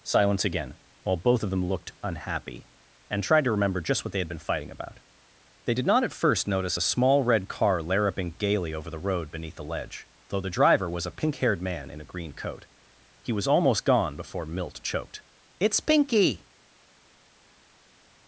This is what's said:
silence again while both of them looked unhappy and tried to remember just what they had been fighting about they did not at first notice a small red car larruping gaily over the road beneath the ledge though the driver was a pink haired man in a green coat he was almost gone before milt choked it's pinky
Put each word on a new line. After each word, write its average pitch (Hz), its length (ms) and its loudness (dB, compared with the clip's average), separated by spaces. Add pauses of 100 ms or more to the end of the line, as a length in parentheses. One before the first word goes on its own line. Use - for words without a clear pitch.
silence 101 400 2
again 82 320 -2 (280)
while 95 140 0
both 123 260 2
of 98 80 -2
them 92 140 0
looked 92 280 -4 (100)
unhappy 80 640 -6 (440)
and 101 140 -2
tried 156 200 4
to 131 80 2
remember 101 300 2
just - 220 -2
what 104 80 -6
they 98 80 -2
had 87 100 -2
been 85 100 -8
fighting 80 320 -4
about - 280 -12 (680)
they 120 100 0
did 127 100 -2
not 226 180 4
at 190 80 -4
first - 360 0
notice 95 320 0
a - 40 -2
small 131 420 2
red 110 260 2
car 95 320 2
larruping 92 560 0
gaily 98 360 0
over 78 160 -6
the 78 100 -6
road 87 300 -2
beneath 80 260 -8
the 78 80 -10
ledge 73 440 -8 (220)
though 98 100 -2
the 92 100 -4
driver 120 400 4
was 85 160 -4
a 90 60 -4
pink 156 240 -2
haired 104 260 0
man 80 280 -4
in 76 100 -10
a 76 100 -14
green 82 220 -8
coat 71 340 -8 (560)
he 117 120 -4
was 101 120 0
almost 143 380 4
gone 95 320 2
before 85 300 -6
milt 82 360 -6
choked - 400 -6 (380)
it's 214 220 0
pinky 226 640 2 (1800)